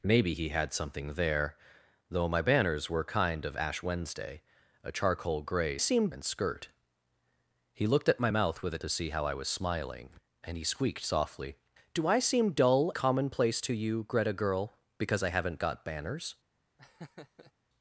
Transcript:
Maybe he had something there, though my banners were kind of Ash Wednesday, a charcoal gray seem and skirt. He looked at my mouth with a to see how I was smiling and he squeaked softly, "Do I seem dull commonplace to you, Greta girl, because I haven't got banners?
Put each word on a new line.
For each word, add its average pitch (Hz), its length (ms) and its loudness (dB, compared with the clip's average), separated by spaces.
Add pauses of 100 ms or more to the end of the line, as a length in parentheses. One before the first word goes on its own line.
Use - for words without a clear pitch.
Maybe 110 300 4
he 78 160 -2
had 78 240 -2
something 73 400 -6
there, 76 420 0 (540)
though 87 180 0
my 85 140 2
banners 90 480 2
were 82 140 0
kind 82 420 0
of 69 100 -6
Ash 76 280 -4
Wednesday, 85 580 -6 (420)
a - 80 -6
charcoal 85 500 0
gray 78 360 0
seem 220 320 2
and 67 160 -8
skirt. - 440 -4 (1040)
He 104 140 -2
looked 143 220 4
at - 100 2
my 120 120 2
mouth 101 340 0
with 87 100 -2
a 80 80 -6
to 78 100 -6
see 82 200 -4
how 76 160 -2
I 71 80 -2
was 67 140 -6
smiling 67 640 -4 (360)
and 85 120 -6
he 80 60 -8
squeaked - 420 -2
softly, 71 500 -2 (380)
"Do 156 120 0
I 208 140 4
seem 233 320 2
dull 135 400 6
commonplace 131 680 2
to - 120 -4
you, 110 360 -2
Greta 107 240 2
girl, 98 400 0 (260)
because 101 240 0
I 92 60 0
haven't 87 320 -2
got 80 240 -2
banners? 80 500 -8 (1500)